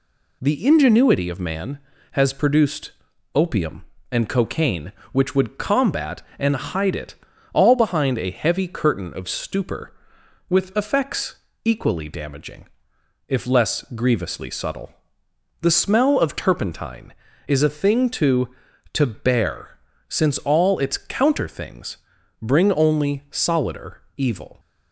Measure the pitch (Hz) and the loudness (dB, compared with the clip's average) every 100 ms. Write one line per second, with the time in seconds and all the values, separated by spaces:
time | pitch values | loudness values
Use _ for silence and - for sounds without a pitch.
0 | _ _ _ _ 131 143 226 320 269 220 | _ _ _ _ -2 0 4 6 6 6
1 | 269 135 87 87 85 80 95 143 _ _ | 6 4 0 -2 -4 -4 -6 -10 _ _
2 | _ - 135 - 147 147 143 - - _ | _ 0 0 2 2 4 2 -2 -16 _
3 | _ _ _ 139 165 104 78 - - - | _ _ _ 0 2 0 -2 -8 -18 -20
4 | - 123 110 127 113 - 156 87 80 - | -4 -2 0 0 0 0 -2 -2 -8 -16
5 | - 131 135 139 131 - - 220 247 95 | -4 0 2 0 -2 -6 -2 0 2 -2
6 | 76 85 - - 139 139 - 185 202 101 | -6 -10 -14 -4 -4 -2 -4 -2 -2 -4
7 | - - _ _ _ - 196 247 220 165 | -8 -18 _ _ _ 2 4 4 2 0
8 | 139 123 92 - 160 175 185 - 156 101 | 0 0 -4 0 0 0 -4 0 -2 0
9 | 90 78 92 - - 196 - 64 - - | -6 -8 -8 -10 -4 -6 -4 -8 -10 -20
10 | _ _ _ _ _ 185 185 214 - 277 | _ _ _ _ _ 0 0 -6 0 -2
11 | 269 - - - _ _ 220 220 131 85 | -2 -6 -8 -14 _ _ -2 0 0 -2
12 | 76 80 76 73 - - - _ _ _ | -6 -8 -10 -10 -16 -18 -20 _ _ _
13 | _ _ _ 127 123 127 110 - - 113 | _ _ _ -4 2 2 2 -4 -10 -2
14 | 123 107 85 - 67 - 80 67 60 _ | 0 0 -2 -8 -10 -6 -6 -8 -14 _
15 | _ _ _ _ _ _ 170 - - 214 | _ _ _ _ _ _ 0 0 2 2
16 | 269 285 156 - - 175 98 - 71 58 | 4 2 0 0 0 0 -2 -4 -10 -10
17 | 53 - _ _ - 135 143 - 196 233 | -18 -20 _ _ -2 2 2 2 0 2
18 | 254 - 143 127 120 - _ _ _ - | 0 0 2 2 -2 -8 _ _ _ 0
19 | 139 107 127 123 90 - - - _ _ | 0 0 0 2 0 -4 -16 -20 _ _
20 | _ - 156 135 139 156 185 185 135 - | _ 0 0 0 0 2 2 0 -2 -6
21 | _ - 294 - 90 - 76 60 - - | _ 0 2 2 -6 -8 -12 -12 -16 -16
22 | _ _ _ _ 107 143 202 165 160 156 | _ _ _ _ 0 2 4 4 2 2
23 | 143 143 _ - - 170 101 76 95 - | -2 -4 _ -4 0 0 -2 -6 -12 -16
24 | _ - 131 98 - - _ _ _ | _ -4 -2 -2 -10 -18 _ _ _